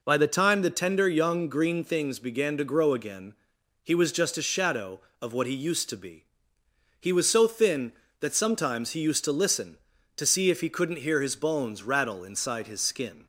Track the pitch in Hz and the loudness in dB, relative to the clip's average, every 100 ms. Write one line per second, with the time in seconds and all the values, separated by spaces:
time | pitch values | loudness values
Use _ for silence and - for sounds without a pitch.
0 | - 147 147 175 196 202 180 175 180 190 | 2 4 4 4 4 4 2 0 0 2
1 | 190 156 165 175 165 135 165 170 156 165 | 2 2 2 0 -2 0 0 0 -2 -2
2 | 143 120 123 117 143 147 143 147 156 127 | -2 -6 -6 -2 -2 -2 0 2 2 2
3 | 107 95 95 - _ _ _ _ - 170 | -4 -12 -16 -20 _ _ _ _ 0 2
4 | 170 - 165 - - - 180 127 98 92 | 2 2 0 0 -4 0 0 -2 -6 -14
5 | _ _ 117 123 123 135 151 165 - 104 | _ _ -6 -4 -2 -2 -2 -2 -4 -8
6 | 90 80 _ _ _ _ _ _ _ _ | -12 -18 _ _ _ _ _ _ _ _
7 | 175 180 - 226 226 220 214 147 117 - | 0 2 4 6 4 6 2 2 -4 -10
8 | _ _ 147 - 220 220 147 117 117 160 | _ _ -4 0 0 0 0 -2 -4 -2
9 | 156 143 - 143 190 - 92 78 _ _ | 0 0 0 0 2 0 -4 -14 _ _
10 | _ - 143 190 185 170 165 - 175 170 | _ -4 0 4 2 2 -2 -2 -2 -2
11 | 143 151 139 - 156 151 120 104 101 139 | 0 0 0 -2 -2 -2 -4 -6 0 0
12 | 123 95 92 101 131 113 107 104 - - | 0 -6 -8 -6 -4 -6 -6 -4 -4 -4
13 | 117 110 | -8 -8